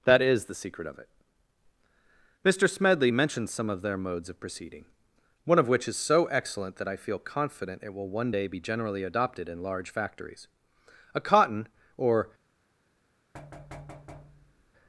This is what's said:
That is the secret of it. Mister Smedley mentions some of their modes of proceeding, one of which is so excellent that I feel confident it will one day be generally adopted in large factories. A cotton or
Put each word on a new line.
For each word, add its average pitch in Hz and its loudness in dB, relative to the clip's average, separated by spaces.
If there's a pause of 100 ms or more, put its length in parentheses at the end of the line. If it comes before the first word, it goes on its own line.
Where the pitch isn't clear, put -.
That 127 8
is 131 4
the 98 -10
secret 85 -10
of 71 -12
it. - -20 (1300)
Mister 190 4
Smedley 175 4
mentions 120 0
some 110 -4
of 92 -4
their 101 -2
modes 90 -6
of 87 -16
proceeding, 76 -14 (580)
one 170 6
of 123 2
which 120 2
is - -6
so 160 2
excellent 101 -6
that 95 -6
I 98 -4
feel 95 -6
confident 135 -6
it 104 -12
will 98 -8
one 113 -2
day 98 0
be 92 -8
generally 110 -4
adopted 92 -4
in 85 -10
large 95 -6
factories. - -10 (680)
A 151 -2
cotton 127 4 (280)
or 113 2 (2500)